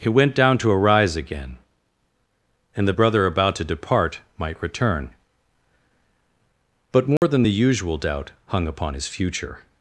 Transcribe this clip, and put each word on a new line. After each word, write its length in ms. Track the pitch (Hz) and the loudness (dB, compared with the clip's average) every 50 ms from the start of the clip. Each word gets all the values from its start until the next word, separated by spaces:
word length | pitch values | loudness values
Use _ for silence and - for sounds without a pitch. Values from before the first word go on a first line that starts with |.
He 80 | - 117 | -2 2
went 240 | 110 131 139 139 131 | 2 4 2 4 4
down 240 | - 131 131 131 | 4 4 4 4
to 140 | - - 110 | 2 2 2
arise 440 | 98 95 101 104 104 107 107 90 78 | 2 4 4 4 6 4 4 2 0
again; 440 | 82 73 - 78 71 67 64 62 - _ _ _ _ _ _ _ _ _ _ _ _ _ _ _ _ _ _ _ _ _ _ _ | -6 -8 -8 -10 -10 -10 -12 -14 -18 _ _ _ _ _ _ _ _ _ _ _ _ _ _ _ _ _ _ _ _ _ _ _
and 120 | 110 101 | -2 0
the 40 | 98 | 0
brother 340 | 90 98 113 113 110 107 95 | 2 2 2 4 4 2 2
about 300 | 92 82 95 95 98 92 | 2 2 2 0 0 0
to 100 | - 85 | -4 -6
depart 560 | 78 82 80 - - 131 110 87 76 - - _ _ _ | -6 -6 -8 -4 -2 0 0 0 -2 -4 -10 _ _ _
might 240 | - 82 78 82 - | -10 -8 -8 -8 -8
return, 480 | - 82 - - 123 113 85 76 65 60 - _ _ _ _ _ _ _ _ _ _ _ _ _ _ _ _ _ _ _ _ _ _ _ _ _ _ _ _ _ _ _ _ _ _ _ - | -10 -10 -4 -2 -2 0 0 -2 -6 -10 -14 _ _ _ _ _ _ _ _ _ _ _ _ _ _ _ _ _ _ _ _ _ _ _ _ _ _ _ _ _ _ _ _ _ _ _ 0
but 120 | 127 127 135 | 0 2 2
more 180 | 143 156 175 | 0 2 2
than 160 | 156 143 131 | 2 2 2
the 80 | 120 107 | 2 2
usual 480 | 98 101 120 131 131 104 95 85 80 76 | 2 2 2 2 0 0 -2 -4 -4 -4
doubt 320 | - 80 73 71 69 - - _ _ | -4 -4 -4 -6 -8 -12 -18 _ _
hung 220 | - - 95 85 78 | -4 -2 -2 -2 -2
upon 260 | 73 - 82 76 | -4 -6 -6 -6
his 140 | 69 69 - | -6 -8 -10
future. 540 | - - - 95 90 90 - - 71 67 - _ _ _ _ | -12 -6 -4 -4 -4 -4 -6 -10 -12 -14 -18 _ _ _ _